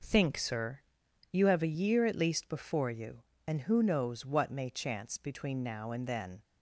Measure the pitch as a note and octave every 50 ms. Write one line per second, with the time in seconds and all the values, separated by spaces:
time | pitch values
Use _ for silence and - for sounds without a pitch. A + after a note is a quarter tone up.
0 | - - - A3 F#3 D3 - - - - B2+ A#2 A2+ A2+ C3 - _ _ _ _
1 | _ _ _ _ _ _ - F#3 G3 G3 F#3 E3 E3 D#3+ D#3 D#3+ F#3+ G#3 A3+ A#3+
2 | A#3 A3+ - - E3 E3 D#3 - - _ D#3+ C#3 - - - D#3 C3+ B2 A#2 A2+
3 | A2+ A2+ B2 A#2 _ _ _ _ _ - D#3 D3+ B2 E3 A3 A#3 A3+ G#3 E3 C#3+
4 | B2 A#2+ A#2+ A2+ - C3 C#3+ D#3 C3+ - B2+ C#3 C3 B2+ _ - - C#3+ A2+ G2+
5 | G2+ - - - - C#3+ C3+ - - C#3+ C3+ C3 B2 B2 A2 G#2+ A2 A2+ A#2 A#2+
6 | B2+ B2 B2 A2+ F#2+ F2+ F2+ G#2 _ _ _ _